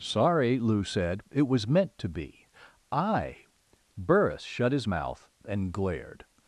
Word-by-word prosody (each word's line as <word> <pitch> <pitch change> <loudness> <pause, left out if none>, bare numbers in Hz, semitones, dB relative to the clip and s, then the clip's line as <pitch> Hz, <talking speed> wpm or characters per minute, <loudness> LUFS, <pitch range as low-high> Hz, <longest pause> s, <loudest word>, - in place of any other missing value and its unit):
"Sorry," 145 -7 +3
Lou 110 -4 +1
said. 90 +1 -2
"It 145 +1 +2
was 130 -5 +1
meant 180 +6 +2
to - - -5
be." 80 - -11 0.4
"I," - - -1 0.5
Burris 95 - +3
shut 125 0 -1
his 135 -6 0
mouth 85 -7 -4 0.2
and 95 -3 -4
glared. 95 -5 -5
110 Hz, 140 wpm, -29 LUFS, 95-130 Hz, 0.5 s, Sorry